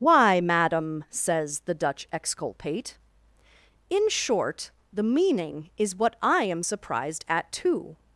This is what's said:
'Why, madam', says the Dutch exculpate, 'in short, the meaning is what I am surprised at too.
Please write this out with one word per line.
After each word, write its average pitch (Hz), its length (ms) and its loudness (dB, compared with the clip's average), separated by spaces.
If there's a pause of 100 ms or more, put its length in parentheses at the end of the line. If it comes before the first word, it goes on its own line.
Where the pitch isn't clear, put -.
'Why, 233 400 6
madam', 165 720 0
says 156 540 -2
the 175 100 -2
Dutch 151 360 -4
exculpate, 156 880 -6 (880)
'in 415 220 2
short, 165 640 -2 (200)
the 202 120 -2
meaning 220 720 0
is 208 180 -2
what 226 280 0
I 285 220 2
am 175 180 -2
surprised 156 680 -6
at - 260 -2
too. 240 460 -2 (200)